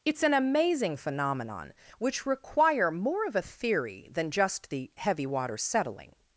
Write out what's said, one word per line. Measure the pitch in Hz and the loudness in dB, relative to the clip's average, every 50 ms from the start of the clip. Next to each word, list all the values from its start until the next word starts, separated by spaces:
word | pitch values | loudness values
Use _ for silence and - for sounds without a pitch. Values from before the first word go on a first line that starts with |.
| _ | _
It's | 311 302 - 320 | -2 0 2 2
an | 294 285 | 4 4
amazing | 269 262 262 269 302 330 349 349 277 233 170 147 | 4 2 2 2 2 4 2 2 0 0 -2 -2
phenomenon | 131 - 156 139 143 143 139 139 131 117 110 107 90 76 67 - _ - - - | -4 -4 -4 -2 0 0 0 0 -2 -4 -6 -8 -10 -10 -12 -16 _ -20 -20 -10
which | _ 220 269 269 - - | _ -4 -4 -2 -2 -2
require | 277 269 - - - - 294 311 320 302 254 185 165 | -2 -4 -4 -4 -4 4 4 6 6 6 4 2 2
more | 156 175 196 262 349 415 440 | 2 0 -2 0 0 0 -4
of | 370 214 | 0 -2
a | 190 | -2
theory | 175 - - - - 233 214 160 123 110 95 95 - - | -4 -4 -10 -4 0 2 2 2 0 -2 -8 -12 -18 -8
than | 139 170 165 156 | -4 -4 -4 -2
just | 143 196 196 190 - - - _ | 2 2 2 2 2 -8 -8 _
the | 147 135 127 - _ | -6 -6 -6 -8 _
heavy | - - 208 180 151 139 | -2 -2 0 0 0 -2
water | 135 139 131 127 123 107 | -2 -2 -2 -2 -2 -4
settling. | - - - - 220 180 127 98 - 69 - - _ _ _ _ | -6 -6 -2 0 0 -2 -2 -6 -12 -16 -20 -20 _ _ _ _